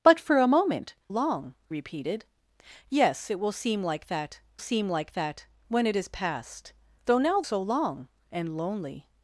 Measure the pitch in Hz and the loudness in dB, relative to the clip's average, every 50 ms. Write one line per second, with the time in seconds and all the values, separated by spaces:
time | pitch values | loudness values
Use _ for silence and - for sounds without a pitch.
0 | _ 330 330 330 - - 302 269 254 247 269 320 403 359 180 - - - - _ | _ 8 6 6 4 2 4 4 6 6 6 4 4 2 0 -2 -6 -10 -18 _
1 | _ - 190 226 269 320 226 147 139 131 131 _ _ _ 160 151 139 - - 151 | _ -8 -4 -2 0 0 -2 -4 -6 -12 -16 _ _ _ -8 -8 -8 -8 -10 -6
2 | 127 151 196 220 - _ _ _ _ _ _ _ _ - - - _ _ 269 294 | -6 -4 -6 -6 -8 _ _ _ _ _ _ _ _ -20 -20 -20 _ _ 2 4
3 | 254 156 131 - - - 214 175 208 208 202 - - 233 214 202 185 170 151 156 | 4 4 2 -2 -6 -6 -4 -2 -2 -4 -4 -2 -2 -2 -2 0 -2 -2 -4 -4
4 | - - 180 156 151 - - - _ _ _ - - - 240 220 208 190 175 156 | -6 -6 -6 -6 -6 -8 -12 -20 _ _ _ -18 -6 -2 0 0 0 0 -2 -2
5 | 156 - - 185 160 151 147 - - _ _ _ _ _ 233 240 240 220 202 202 | -4 -4 -4 -4 -4 -4 -6 -10 -18 _ _ _ _ _ 0 0 2 2 0 0
6 | 175 - - - 196 170 151 123 120 - - - _ - _ _ _ _ _ _ | -4 -4 -8 -4 -4 -4 -4 -4 -8 -12 -18 -18 _ -20 _ _ _ _ _ _
7 | _ - 240 247 269 302 285 302 233 - 220 196 190 202 233 285 320 190 139 120 | _ 2 4 4 4 2 2 0 0 0 -2 -2 0 0 -2 0 0 -2 -4 -8
8 | 139 _ _ _ _ _ - 175 170 165 156 160 165 185 214 208 165 139 143 147 | -14 _ _ _ _ _ -6 -6 -6 -4 -4 -4 -4 -4 -4 -6 -6 -8 -10 -12
9 | _ _ _ _ | _ _ _ _